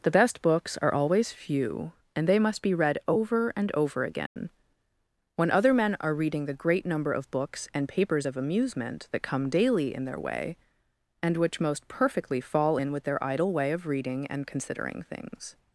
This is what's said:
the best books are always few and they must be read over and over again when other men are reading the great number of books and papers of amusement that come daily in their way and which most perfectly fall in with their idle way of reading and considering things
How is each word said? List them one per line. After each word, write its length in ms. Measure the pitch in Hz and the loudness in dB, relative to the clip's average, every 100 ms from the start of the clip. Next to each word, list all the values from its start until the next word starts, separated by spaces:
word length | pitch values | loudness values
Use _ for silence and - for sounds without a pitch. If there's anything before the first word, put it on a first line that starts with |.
the 80 | 165 | 6
best 300 | 180 240 - | 6 4 4
books 360 | 170 160 - - | 2 2 0 -2
are 120 | 147 | 0
always 380 | 139 147 196 233 | 2 2 2 0
few 600 | - - 139 120 - 160 _ _ | -6 -4 0 0 -4 -8 _ _
and 120 | - 160 | 0 4
they 120 | 208 | 4
must 240 | 214 208 | 4 0
be 100 | 202 | 0
read 240 | 170 151 147 - | 2 2 0 0
over 460 | 202 220 226 233 | 0 2 0 0
and 160 | - 202 | -2 0
over 280 | - 147 127 | 0 0 0
again 460 | 127 - - - - _ _ _ _ _ _ _ _ | -4 -4 -8 -8 -12 _ _ _ _ _ _ _ _
when 160 | - 165 | 0 2
other 220 | 190 247 | 4 6
men 240 | 254 214 196 | 4 2 0
are 120 | 156 | -2
reading 320 | 151 156 151 | 0 0 -2
the 140 | 143 139 | -4 -2
great 260 | 170 175 180 | 0 0 0
number 260 | 156 147 | -2 0
of 160 | 135 143 | -2 -2
books 360 | 131 139 - - | -4 -4 -8 -6
and 140 | 143 139 | -4 -2
papers 400 | - 202 151 135 | 0 0 0 0
of 100 | 127 | -4
amusement 720 | 139 196 254 139 120 - - | -2 0 0 -2 -6 -8 -6
that 180 | - - | -6 -2
come 200 | 135 135 | -2 0
daily 460 | 165 247 220 135 | 2 4 2 0
in 100 | - | -4
their 140 | 131 - | -6 -6
way 380 | 64 58 - 170 _ _ _ _ _ _ | -6 -4 -6 -8 _ _ _ _ _ _
and 140 | 170 165 | 0 2
which 240 | 170 - | 0 2
most 260 | 156 147 _ | -2 -2 _
perfectly 540 | - 269 - - 127 | 0 0 0 -2 -4
fall 380 | - 151 151 143 | 0 2 4 2
in 160 | 139 | 0
with 120 | 143 | -2
their 180 | 143 139 | -2 -2
idle 300 | 131 135 185 | -2 0 0
way 200 | 165 139 | 0 0
of 160 | 170 170 | -2 -2
reading 400 | 139 127 131 143 | -2 -2 -4 -4
and 200 | 143 139 | -6 -4
considering 540 | 139 - - - - | -6 -6 -6 -6 -8
things 540 | - - - - - - _ | -10 -12 -12 -14 -16 -20 _